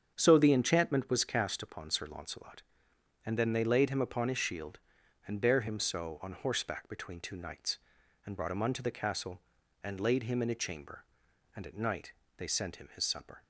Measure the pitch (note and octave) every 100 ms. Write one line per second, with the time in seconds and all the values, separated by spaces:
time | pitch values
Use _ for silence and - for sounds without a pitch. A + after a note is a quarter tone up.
0 | _ - - D#3+ D3 C3 A#2+ E3+ E3+ C#3
1 | - B2 - A#2+ G2 - - - D#2 -
2 | D2+ D2 - - - - _ _ _ _
3 | _ _ - A2+ A2+ A2+ A2+ A#2+ C#3 C3+
4 | B2 B2 A#2+ C3 - E2+ D2+ - _ _
5 | _ _ - G2+ A#2+ C3 A2 G#2+ - F2+
6 | E2+ D2+ F#2+ F2+ C3+ A#2 - D2+ - G#2
7 | - F2 - F#2 E2+ D2+ - - _ _
8 | _ _ - G2 E2+ F#2 A2+ C3 B2 -
9 | G#2+ F#2+ - F#2 _ _ _ _ G2+ G2
10 | G#2+ C3 A2+ B2 A#2 A2+ - D#2 C#2+ -
11 | _ _ _ _ _ - F#2 G2 A2+ F2+
12 | - - _ _ F2 - F#2 - D2+ -
13 | - - - -